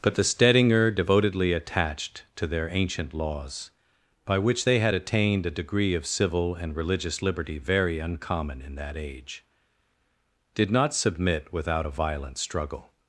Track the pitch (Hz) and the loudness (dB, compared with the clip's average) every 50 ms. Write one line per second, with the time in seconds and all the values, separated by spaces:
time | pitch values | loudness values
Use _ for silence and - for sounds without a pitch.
0 | - 107 101 - 98 - - - 120 123 123 127 123 117 113 113 113 113 107 95 | 2 2 2 4 0 0 4 6 6 8 8 8 6 6 6 6 4 4 2 0
1 | 90 95 98 104 104 104 92 95 92 90 87 82 - - - 95 85 78 73 - | 2 4 4 4 4 2 0 0 0 2 0 0 -4 -2 -2 0 0 0 -2 -6
2 | - - _ - - _ _ - 85 78 82 82 80 82 87 95 95 85 - - | -10 -12 _ -18 -20 _ _ -6 -4 -2 -2 -4 -4 -2 0 0 0 0 -2 -6
3 | 80 69 76 78 80 78 76 71 67 69 - - - - _ _ _ _ _ _ | -6 -6 -4 -4 -4 -4 -4 -6 -8 -10 -12 -12 -14 -14 _ _ _ _ _ _
4 | _ _ _ _ _ - 98 95 98 120 120 - - 127 127 117 110 110 95 92 | _ _ _ _ _ 0 0 2 2 2 0 2 2 2 2 4 4 2 0 0
5 | - - - 107 104 104 101 98 85 87 76 92 85 - 104 101 101 98 87 85 | -2 0 2 2 4 4 2 2 0 -2 -4 -4 -6 -2 -2 0 2 2 0 -2
6 | 80 - - - 107 90 87 87 87 87 87 85 87 82 73 80 80 85 95 90 | -2 -4 -2 0 0 2 2 0 0 0 -2 -4 -6 -6 -4 -4 -2 0 -2 -2
7 | - 85 80 - 98 95 85 85 80 78 78 76 71 - 95 98 95 87 82 80 | -2 -6 -6 -2 -2 -2 -2 -2 -6 -6 -8 -8 -2 0 2 2 2 2 0 -2
8 | 80 85 87 80 - - 92 82 76 73 67 65 67 69 67 71 73 73 78 78 | -4 -4 -6 -6 -4 -4 -4 -2 -2 -4 -8 -10 -12 -12 -10 -8 -8 -8 -8 -8
9 | 76 71 67 67 67 - - - _ _ _ _ _ _ _ _ _ _ _ _ | -8 -8 -10 -12 -14 -16 -16 -16 _ _ _ _ _ _ _ _ _ _ _ _
10 | _ _ _ _ _ _ _ _ _ _ _ - 107 95 110 127 139 - - - | _ _ _ _ _ _ _ _ _ _ _ 0 0 2 4 2 2 2 -2 0
11 | - 107 85 80 90 90 82 78 76 - - 85 78 82 80 80 76 76 71 78 | 0 0 0 2 0 0 0 0 -4 -6 -6 -4 -2 0 -2 -2 -2 -4 -2 -2
12 | 80 78 76 71 69 69 67 - - - - 85 76 71 - - - _ _ _ | -2 -2 -2 -4 -8 -10 -8 -8 -8 -6 -4 -6 -4 -4 -8 -12 -12 _ _ _
13 | _ | _